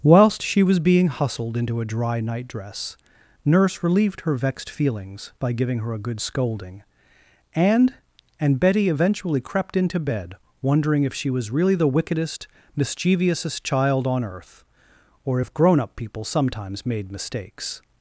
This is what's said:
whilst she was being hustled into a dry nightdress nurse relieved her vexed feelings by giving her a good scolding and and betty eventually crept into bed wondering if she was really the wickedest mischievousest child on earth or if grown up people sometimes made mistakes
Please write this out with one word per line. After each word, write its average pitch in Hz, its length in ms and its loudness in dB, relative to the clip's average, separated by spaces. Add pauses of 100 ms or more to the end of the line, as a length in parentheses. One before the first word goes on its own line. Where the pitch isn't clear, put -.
whilst 185 380 8
she - 220 2
was 185 160 4
being 180 300 4
hustled 120 460 -4
into 120 240 -2
a 113 60 -4
dry 117 360 -2
nightdress 113 760 -10 (480)
nurse 185 380 4
relieved 190 380 0
her 156 140 -2
vexed 131 340 -4
feelings 104 680 -4
by 123 120 -2
giving 123 280 -2
her 117 140 -6
a 110 60 -8
good 110 200 -8
scolding 104 640 -6 (720)
and 220 380 4 (460)
and 139 220 2
betty 190 280 4
eventually 165 520 0
crept - 360 -6
into 180 220 0
bed 104 380 -4 (260)
wondering 147 400 2
if 135 120 -2
she - 160 -4
was 120 200 -4
really 180 240 2
the 165 140 2
wickedest 160 580 -2 (320)
mischievousest 175 840 -2
child 135 420 0
on 127 160 -2
earth 92 400 -12 (640)
or 127 160 -2
if 127 160 -4
grown 165 240 6
up 113 160 -4
people 110 280 -10
sometimes 113 640 -4
made 107 260 -4
mistakes - 680 -10 (200)